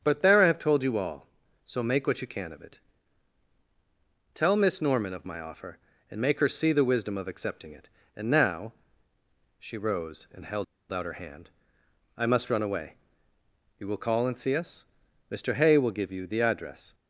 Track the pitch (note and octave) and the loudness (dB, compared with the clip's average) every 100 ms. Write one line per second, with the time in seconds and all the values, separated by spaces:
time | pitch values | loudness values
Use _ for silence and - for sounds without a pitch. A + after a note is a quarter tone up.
0 | D3 C#3+ F#3+ G#3 F3+ E3 D#3 D3 C3 A2 | 0 4 6 8 6 4 2 2 2 0
1 | F2+ C#2+ _ _ _ _ - B2+ A#2 C3+ | -2 -6 _ _ _ _ -8 -4 0 0
2 | C#3 B2+ B2+ G#2+ E2+ D2+ - - _ _ | 0 -4 -6 -8 -10 -12 -18 -20 _ _
3 | _ _ _ _ _ _ _ _ _ _ | _ _ _ _ _ _ _ _ _ _
4 | _ _ _ - E3 G#3 G3 - D3+ B2+ | _ _ _ 0 2 4 2 2 0 2
5 | G2+ F#2 F#2 E2 D#2+ - F#2 - _ _ | 0 -6 -10 -10 -10 -12 -14 -16 _ _
6 | _ G#2 C3 C#3+ C#3 - D#3+ D3 B2+ B2 | _ -4 -2 2 0 2 2 4 4 2
7 | G#2 G2 F#2 - G#2 - D#2 D2 - _ | 0 -4 -6 -6 -8 -8 -16 -18 -20 _
8 | _ - A2 D3 A2+ E2 A2 _ _ _ | _ -8 0 2 2 0 -10 _ _ _
9 | _ _ _ _ _ _ - A2 G#2+ F#2+ | _ _ _ _ _ _ -12 -4 -2 -2
10 | D#2+ D#2 - - E2 G#2 F#2+ _ _ F#2 | -4 -12 -18 -16 -8 -6 -6 _ _ -6
11 | F2 E2 E2 D2 F2 _ _ _ _ _ | -4 -8 -12 -14 -20 _ _ _ _ _
12 | _ - A#2 B2 - A2 G#2+ G2 D2+ _ | _ -4 2 2 2 -2 0 -4 -6 _
13 | _ _ _ _ _ _ _ _ G2+ G#2 | _ _ _ _ _ _ _ _ -8 -4
14 | A#2 A2+ B2 A#2+ C#3 C#3+ F3 - _ _ | 0 0 0 -2 -2 -2 -4 -16 _ _
15 | _ _ _ - - A2 D#3 D3+ B2 G2 | _ _ _ -6 -4 4 6 6 4 0
16 | F#2 F#2+ F2+ A2 A#2 G#2 D#2 C#2 - _ | -4 -4 -4 0 2 0 -6 -14 -20 _